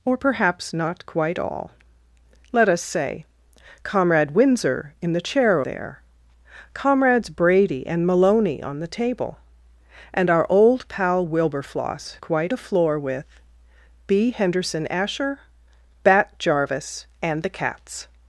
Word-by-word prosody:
Or 255 0 +1
perhaps 225 -12 0
not 165 +1 -4
quite 165 +1 -2
all. - - -7 0.8
Let 225 -4 +5
us 175 -1 +2
say, - - -5 0.6
Comrade 170 -7 +2
Windsor 210 - +2
in 170 -2 -2
the 175 - -1
chair 220 - +2
there, 130 - -8 0.7
Comrades 265 -6 +3
Brady 175 -3 +2
and 170 +2 -1
Maloney 185 - +3
on 140 +1 -9
the 170 - -7
table, 235 - -5 0.7
and 185 -2 +1
our 165 -2 +4
old 225 +7 +5
pal 180 -1 0
Wilberfloss 160 -4 -4
quite 165 +5 -2
the 255 - -2
floor 170 -10 0
with 135 -2 -6 0.8
B. 210 +5 +2
Henderson 180 -7 -2
Asher, 240 - -3 0.6
Bat 200 +2 +5
Jarvis, 140 -4 -2 0.2
and 160 -1 -2
the 195 - -2
cats. 65 - -7
180 Hz, 125 wpm, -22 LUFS, 160-215 Hz, 0.8 s, Let